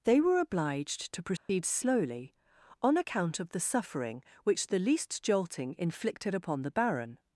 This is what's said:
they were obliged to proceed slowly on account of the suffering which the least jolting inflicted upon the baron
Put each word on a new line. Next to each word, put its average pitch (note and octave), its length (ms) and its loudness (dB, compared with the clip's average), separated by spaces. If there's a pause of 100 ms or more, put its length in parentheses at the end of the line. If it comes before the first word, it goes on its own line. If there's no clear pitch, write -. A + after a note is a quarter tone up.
they A#3+ 160 6
were F4+ 200 4
obliged D3+ 720 -2
to - 100 -8
proceed F#3 420 -2
slowly C#3 720 0 (480)
on C#4+ 160 6
account F#3 420 0
of E3+ 100 -6
the F#3 100 -4
suffering B2+ 640 -2 (200)
which - 240 2
the G3 120 0
least B3+ 420 0
jolting E3+ 560 0
inflicted F3+ 560 -2
upon D#3 300 -4
the C#3 80 -4
baron C#3 480 0 (160)